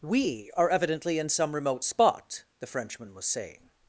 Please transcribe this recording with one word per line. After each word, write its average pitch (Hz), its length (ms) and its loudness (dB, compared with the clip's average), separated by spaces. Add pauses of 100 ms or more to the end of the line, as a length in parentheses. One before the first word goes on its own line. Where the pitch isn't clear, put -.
"We 151 560 0
are 175 120 4
evidently 165 500 0
in 156 100 -2
some 151 240 0
remote 143 320 -2
spot," - 600 2 (160)
the - 60 -10
Frenchman 110 480 -10
was 95 120 -12
saying. - 440 -6 (180)